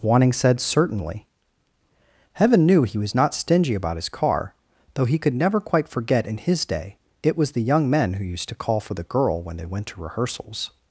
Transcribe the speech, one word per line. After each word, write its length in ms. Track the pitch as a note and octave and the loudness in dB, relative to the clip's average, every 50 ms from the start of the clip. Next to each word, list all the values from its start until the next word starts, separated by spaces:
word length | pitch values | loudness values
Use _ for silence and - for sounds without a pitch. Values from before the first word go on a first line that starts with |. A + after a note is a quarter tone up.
Wanning 320 | - G#2+ A#2 B2 C3 B2+ A#2+ | 4 4 6 6 6 4 2
said 260 | - - B2+ B2+ A#2+ | 4 4 2 2 2
certainly. 640 | - - - D3 E3 - - G2+ F2 E2 F#2+ G#2+ _ _ _ _ _ _ _ _ _ _ _ _ _ _ _ _ _ _ _ _ _ _ _ | 0 0 2 2 2 2 -2 -6 -6 -6 -8 -10 _ _ _ _ _ _ _ _ _ _ _ _ _ _ _ _ _ _ _ _ _ _ _
Heaven 320 | - G#3 A#3+ B3 F#3+ D#3 | 0 2 4 6 6 6
knew 180 | E3 G3 E3+ B2+ | 6 6 6 4
he 140 | G2+ - | 2 0
was 160 | G#2+ G#2 G#2 - | -4 -4 0 2
not 200 | B2+ C#3 D3+ - | 2 2 2 0
stingy 400 | - - - E3 F3+ F3 C#3 A2 | -6 0 2 2 2 4 2 0
about 240 | F#2+ F2+ E2 E2 | -2 -2 -4 -4
his 120 | E2 - - | -4 -8 -10
car, 460 | - - D#3 C#3+ F2 - - - _ _ _ _ _ _ _ _ _ | -4 -2 0 0 0 0 -2 -6 _ _ _ _ _ _ _ _ _
though 120 | C#3 C3 | -2 0
he 140 | A#2 D3 D#3 | 0 0 0
could 160 | - D#3 B2 | 0 -2 0
never 240 | B2 D#3+ F#3+ G#3 G#3 | 0 0 0 0 -2
quite 280 | - - - D#3+ D3 | -2 0 -2 -2 -2
forget 380 | - - B2 A#2 A#2 C3+ A#2 - | -2 -6 -6 -2 0 0 0 0
in 120 | - A2+ | -2 -8
his 280 | G#2+ - F3 F3+ D#3+ - | -4 -2 -2 -2 -2 -2
day 320 | - E2+ D#2 D#2 G2 - _ _ _ _ _ - | -4 -6 -6 -6 -10 -16 _ _ _ _ _ -2
it 140 | D3+ D#3+ | 0 2
was 140 | E3 D3+ C3+ | 2 -2 -2
the 100 | - B2 | -2 -2
young 280 | A2 A#2 C#3+ D#3+ D3+ B2+ | 0 2 2 2 2 2
men 240 | C#3 D#3 B2+ F#2 F#2+ | 2 2 0 0 -2
who 100 | G2 G2+ | -4 -6
used 260 | F2+ F2 - - - | -6 -8 -8 -8 -10
to 60 | A2+ | -10
call 240 | _ - - A2+ G#2+ | _ -4 -2 -2 -2
for 160 | - - G2+ | -4 -6 -8
the 80 | F2 F2 | -8 -8
girl 380 | _ - B2+ C#3 G#2+ E2 E2+ | _ -2 0 0 0 0 -2
when 160 | E2+ E2+ E2 | -6 -8 -10
they 80 | E2+ E2 | -10 -8
went 200 | F2 F#2+ G2+ G#2 | -8 -8 -8 -8
to 140 | - - - | -10 -12 -12
rehearsals. 720 | E2 D#2 - - A#2+ B2 - - - A2 A2 - - - _ _ _ _ | -12 -10 -6 -6 -6 -6 -6 -12 -14 -14 -10 -12 -12 -12 _ _ _ _